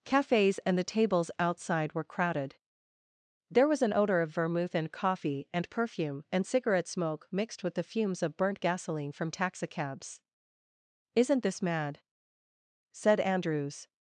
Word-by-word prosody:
Cafes 245 -8 +4
and 185 -1 +1
the 180 - +2
tables 195 -4 +2
outside 170 -3 0
were 160 - -3
crowded. 155 -4 -2 0.9
There 250 +4 +6
was 300 -2 +2
an 230 -4 +3
odor 205 -4 +4
of 165 -2 -2
vermouth 170 +2 -1
and 160 -3 -1
coffee 165 -8 -2
and 175 0 -2
perfume 165 -11 -3
and 185 +1 +1
cigarette 215 -8 +2
smoke 160 -5 -4
mixed 205 +3 -4
with 175 -2 -3
the 175 - -1
fumes 190 -1 -2
of 165 -2 -2
burnt 195 +2 0
gasoline 170 -5 -2
from 160 +3 -5
taxicabs. 165 -5 -5 0.9
"Isn't 250 +3 +4
this 195 0 -1
mad?" 155 -5 -2 0.9
said 210 -1 +4
Andrews. 160 -7 -1
180 Hz, 145 wpm, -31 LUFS, 160-200 Hz, 0.9 s, There